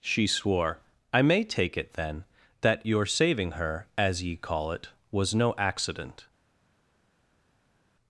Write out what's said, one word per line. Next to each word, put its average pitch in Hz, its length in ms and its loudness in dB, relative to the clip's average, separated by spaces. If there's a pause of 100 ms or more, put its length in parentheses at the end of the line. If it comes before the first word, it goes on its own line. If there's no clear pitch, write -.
she - 260 0
swore, 87 520 0 (340)
"I 123 80 4
may 170 220 4
take 92 340 -2
it, - 160 -8
then, 78 320 -6 (360)
that 110 240 2
your 107 200 2
saving 110 460 0
her 82 360 -4 (100)
as 95 260 2
ye 87 120 -4
call 80 360 -4
it - 180 -8 (220)
was 98 240 0
no 117 220 2
accident." 85 680 -4 (1800)